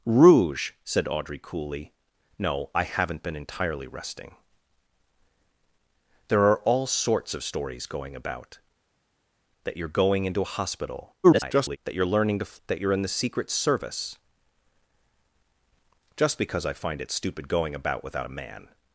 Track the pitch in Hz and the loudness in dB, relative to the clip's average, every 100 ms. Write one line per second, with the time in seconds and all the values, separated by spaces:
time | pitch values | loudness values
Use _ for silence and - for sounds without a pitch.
0 | - 113 170 147 85 69 - _ - 98 | 4 10 12 10 6 -2 -8 _ -2 -2
1 | 71 76 73 71 - 87 73 71 76 _ | 0 -4 -6 -12 -8 -8 -6 -8 -10 _
2 | _ _ _ - 92 71 69 87 85 - | _ _ _ -6 -4 -2 -2 -4 -2 -2
3 | 87 78 87 78 71 - 90 73 65 65 | -2 -4 -6 -8 -12 -4 -4 -4 -8 -12
4 | - - - - _ _ _ _ _ _ | -12 -14 -16 -20 _ _ _ _ _ _
5 | _ _ _ _ _ _ _ _ _ _ | _ _ _ _ _ _ _ _ _ _
6 | _ _ - 107 101 107 - 127 131 - | _ _ 0 6 6 6 2 0 0 -2
7 | - 110 - 71 - 76 69 62 - 73 | 0 0 -2 -8 -6 -6 -6 -8 -8 -8
8 | 69 65 - 62 - - _ _ _ _ | -8 -10 -8 -10 -12 -20 _ _ _ _
9 | _ _ _ _ _ _ - 85 82 98 | _ _ _ _ _ _ -10 -8 -4 2
10 | 98 98 95 92 92 - 95 - 73 - | 2 2 0 -2 -4 -4 -6 -6 -8 -10
11 | - _ 185 - - 139 139 - - 90 | -14 _ 4 6 2 -2 -2 -8 -6 -2
12 | 90 107 107 101 98 - - 87 98 98 | 0 2 2 0 -4 -12 -6 -2 0 0
13 | 98 - 123 - - - - 131 - - | -2 -4 -4 -4 -4 -2 0 -2 -4 -10
14 | - - _ _ _ _ _ _ _ _ | -12 -14 _ _ _ _ _ _ _ _
15 | _ _ _ _ _ _ _ _ _ _ | _ _ _ _ _ _ _ _ _ _
16 | _ - 151 - 104 87 80 71 87 76 | _ -2 0 0 -2 -2 -4 -4 -6 -6
17 | 64 - 98 80 71 85 82 73 73 62 | -6 -6 -6 -6 -2 -2 0 -4 -4 -4
18 | 65 67 65 67 60 52 50 _ _ | -6 -8 -8 -10 -12 -16 -20 _ _